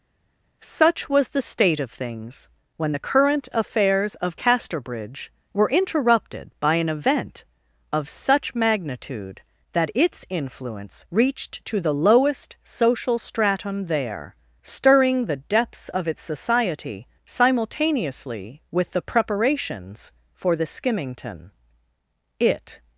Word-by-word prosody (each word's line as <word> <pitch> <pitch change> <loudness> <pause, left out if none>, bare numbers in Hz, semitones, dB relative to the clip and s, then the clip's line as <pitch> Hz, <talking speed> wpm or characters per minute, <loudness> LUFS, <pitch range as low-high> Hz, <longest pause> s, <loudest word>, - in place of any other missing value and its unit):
Such 325 +1 +2
was 280 -1 +3
the 275 - -1
state 180 -10 +2
of 135 -5 -4
things 115 0 -9 0.3
when 155 -2 -2
the 145 - -5
current 280 0 +3
affairs 205 -3 +1
of 180 -2 -4
Casterbridge 135 - -2 0.2
were 210 +1 +2
interrupted 285 - +1
by 150 +2 +3
an 165 -1 +1
event 150 -1 -1 0.5
of 155 -1 -2
such 275 -2 +1
magnitude 140 - -2 0.3
that 165 -3 +1
its 335 +7 +1
influence 125 - -7
reached 245 +8 0
to 210 -3 -1
the 155 -4 0
lowest 240 - +3
social 235 0 +1
stratum 200 -3 -1
there, 130 - -4 0.3
stirring 260 -2 +4
the 150 -7 -2
depths 220 - -1
of 185 -2 -3
its 160 - -3
society 155 - -2 0.2
simultaneously 220 - 0
with 180 0 -1
the 180 - -1
preparations 210 - -1 0.2
for 175 - 0
the 165 0 -1
skimmington. 125 - -5 0.9
It - - 0
185 Hz, 115 wpm, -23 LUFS, -, 0.9 s, stirring